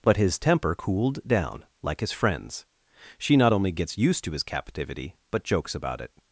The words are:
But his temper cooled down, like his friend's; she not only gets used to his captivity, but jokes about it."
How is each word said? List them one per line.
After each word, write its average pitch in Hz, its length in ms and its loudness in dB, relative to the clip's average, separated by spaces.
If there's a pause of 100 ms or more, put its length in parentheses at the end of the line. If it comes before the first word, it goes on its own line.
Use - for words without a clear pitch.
But 104 160 4
his 98 220 2
temper 151 360 2
cooled 113 540 -2
down, 85 380 -2 (160)
like - 200 -4
his 107 120 -4
friend's; 80 520 -4 (520)
she 147 200 4
not 117 160 6
only 98 200 2
gets 85 260 -6
used 143 260 2
to 87 80 -4
his 73 100 -4
captivity, 71 760 -8 (120)
but 110 140 -2
jokes - 320 -2
about 64 260 -6
it." 58 80 -12 (220)